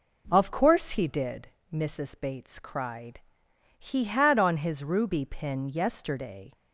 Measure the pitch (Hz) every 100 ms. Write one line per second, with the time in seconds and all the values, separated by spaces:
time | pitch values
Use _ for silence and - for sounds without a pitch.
0 | _ _ - 180 196 - 277 349 - -
1 | 160 147 127 120 - _ _ 156 156 -
2 | 143 - 139 135 - - - 143 127 117
3 | 120 - _ _ _ _ _ _ - 269
4 | 214 220 294 262 185 165 165 143 143 185
5 | 226 165 135 - 147 135 135 143 202 -
6 | - 131 127 98 95 _ _